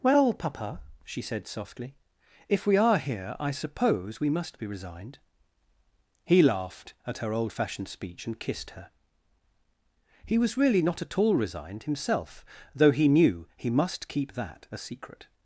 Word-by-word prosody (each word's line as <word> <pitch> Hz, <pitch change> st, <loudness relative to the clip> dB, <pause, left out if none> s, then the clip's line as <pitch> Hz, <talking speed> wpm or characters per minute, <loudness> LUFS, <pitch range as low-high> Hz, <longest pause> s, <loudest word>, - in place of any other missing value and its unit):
"Well, 265 Hz, -2 st, +6 dB
papa," -, -, -7 dB, 0.2 s
she -, -, -7 dB
said -, -, -6 dB
softly, 125 Hz, +3 st, -9 dB, 0.5 s
"if 200 Hz, -, +1 dB
we 200 Hz, -1 st, +5 dB
are 220 Hz, +1 st, +6 dB
here 130 Hz, -, -6 dB
I 145 Hz, -1 st, -2 dB
suppose 140 Hz, -, -1 dB
we 150 Hz, -, +1 dB
must 165 Hz, +3 st, -3 dB
be 110 Hz, -, -8 dB
resigned." 95 Hz, +4 st, -11 dB, 1.1 s
He 180 Hz, +1 st, +7 dB
laughed 95 Hz, -, +1 dB
at -, -, -6 dB
her 110 Hz, -1 st, -3 dB
old 110 Hz, -3 st, -2 dB
fashioned 95 Hz, +3 st, -4 dB
speech 90 Hz, -3 st, -10 dB
and 115 Hz, -1 st, -7 dB
kissed -, -, -6 dB
her. -, -, -16 dB, 1.4 s
He 225 Hz, -, +1 dB
was 235 Hz, 0 st, +1 dB
really 260 Hz, -9 st, +5 dB
not 170 Hz, +1 st, 0 dB
at -, -, -8 dB
all 210 Hz, +2 st, +5 dB
resigned 95 Hz, 0 st, -4 dB
himself, 145 Hz, -2 st, -3 dB, 0.3 s
though 150 Hz, +1 st, +7 dB
he 150 Hz, +1 st, +4 dB
knew 140 Hz, -, +5 dB
he 120 Hz, -, -4 dB
must 150 Hz, +10 st, 0 dB
keep 140 Hz, -1 st, -4 dB
that 120 Hz, -10 st, -9 dB
a -, -, -8 dB
secret. -, -, -12 dB
140 Hz, 165 wpm, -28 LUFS, -, 1.4 s, He